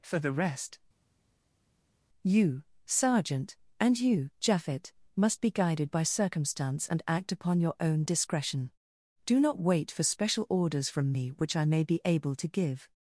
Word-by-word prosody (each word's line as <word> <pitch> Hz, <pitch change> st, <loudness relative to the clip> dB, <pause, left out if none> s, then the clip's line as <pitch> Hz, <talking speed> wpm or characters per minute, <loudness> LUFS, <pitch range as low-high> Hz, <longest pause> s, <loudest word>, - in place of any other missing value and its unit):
For 175 Hz, -, -3 dB
the 145 Hz, -2 st, -1 dB
rest, 160 Hz, -1 st, -3 dB, 1.4 s
you, 185 Hz, -9 st, +3 dB, 0.2 s
Sergeant, 190 Hz, -, +2 dB, 0.2 s
and 240 Hz, +1 st, +4 dB
you, 220 Hz, -, +1 dB
Japhet, 165 Hz, -, 0 dB, 0.2 s
must 215 Hz, +2 st, +2 dB
be 230 Hz, -, +2 dB
guided 165 Hz, -7 st, 0 dB
by 160 Hz, +1 st, 0 dB
circumstance 150 Hz, -7 st, -1 dB
and 165 Hz, -1 st, -2 dB
act 165 Hz, +4 st, -2 dB
upon 175 Hz, -1 st, 0 dB
your 165 Hz, -1 st, +1 dB
own 155 Hz, -2 st, +1 dB
discretion. 150 Hz, -5 st, -1 dB, 0.6 s
Do 245 Hz, +3 st, +4 dB
not 295 Hz, 0 st, +3 dB
wait 170 Hz, -3 st, +1 dB
for 165 Hz, -, -3 dB
special 215 Hz, +5 st, +2 dB
orders 160 Hz, -7 st, 0 dB
from 140 Hz, -2 st, -1 dB
me 130 Hz, -2 st, -2 dB
which 155 Hz, +5 st, -3 dB
I 155 Hz, -, +1 dB
may 160 Hz, +1 st, +3 dB
be 165 Hz, +1 st, 0 dB
able 155 Hz, -5 st, +1 dB
to 170 Hz, -, -5 dB
give. 150 Hz, -7 st, -3 dB
165 Hz, 155 wpm, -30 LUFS, 145-190 Hz, 1.4 s, and